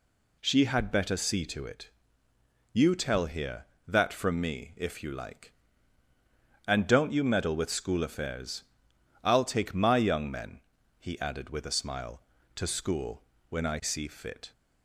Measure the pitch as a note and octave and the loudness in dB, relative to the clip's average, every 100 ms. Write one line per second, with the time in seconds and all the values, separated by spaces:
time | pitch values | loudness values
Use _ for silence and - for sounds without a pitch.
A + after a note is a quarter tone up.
0 | _ _ _ _ - C3 C3 C3 G#2 G2+ | _ _ _ _ 2 4 4 2 2 0
1 | F#2 F#2+ - G2 D2+ D#2 B1 - - _ | 0 -2 0 -2 -2 -6 -10 -12 -18 _
2 | _ _ _ _ _ _ _ A2+ D#3+ F3+ | _ _ _ _ _ _ _ 4 4 4
3 | C#3 G#2 E2 D#2 C#2 A#1 - _ - G#2 | 0 0 0 -4 -6 -8 -14 _ 0 2
4 | F#2+ - G2 E2+ E2+ C2+ - - E2+ - | 2 0 -2 0 -2 -4 -10 -6 -6 -6
5 | D#2 C2 A1+ - - _ _ _ _ _ | -8 -8 -10 -14 -20 _ _ _ _ _
6 | _ _ _ _ _ _ - G#2 F2+ B2 | _ _ _ _ _ _ 2 2 6 6
7 | D3+ D3 C3+ G#2+ F2+ D#2 D#2+ - - F2+ | 6 2 2 2 2 0 0 -2 0 0
8 | D#2 - C#2+ B1+ C2 - _ _ _ _ | 0 -4 -6 -6 -10 -12 _ _ _ _
9 | _ _ - B2 B2+ A2+ G2+ F2+ G#2+ B2 | _ _ 4 4 4 -2 -2 2 4 6
10 | G#2+ D#2 D2 B1+ A1 - _ _ _ _ | 4 2 -2 -8 -10 -16 _ _ _ _
11 | - E2 D2+ C2+ C2+ D2+ C#2 - C#2+ C2 | -10 -6 -6 -6 -6 -8 -4 -6 -4 -8
12 | A#1+ - _ _ _ - F2+ - - D#2+ | -8 -12 _ _ _ -6 -4 -4 -2 -2
13 | B1 A1 _ _ _ E2 D#2+ D2+ - - | -2 -10 _ _ _ -2 -2 -2 -4 -6
14 | C#2+ - - - - _ _ _ | -8 -10 -12 -12 -18 _ _ _